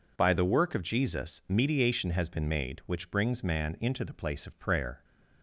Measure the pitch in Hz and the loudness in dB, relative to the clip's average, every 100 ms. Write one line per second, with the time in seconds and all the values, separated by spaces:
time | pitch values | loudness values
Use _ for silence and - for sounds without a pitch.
0 | _ - 92 90 92 123 170 104 85 117 | _ 2 4 4 4 4 2 -2 -2 0
1 | 127 76 - - - 98 143 147 123 123 | 0 0 -2 -6 0 2 2 2 2 2
2 | 90 85 85 82 78 76 64 69 - 87 | 0 0 -2 -2 0 0 -2 -8 -4 -4
3 | - 101 110 120 90 80 76 - 117 131 | -2 0 0 0 0 0 -2 -2 -4 -2
4 | 78 - 78 73 - - - 85 62 67 | -6 -4 -6 -4 -8 -8 -2 -2 -2 -10
5 | _ _ _ _ | _ _ _ _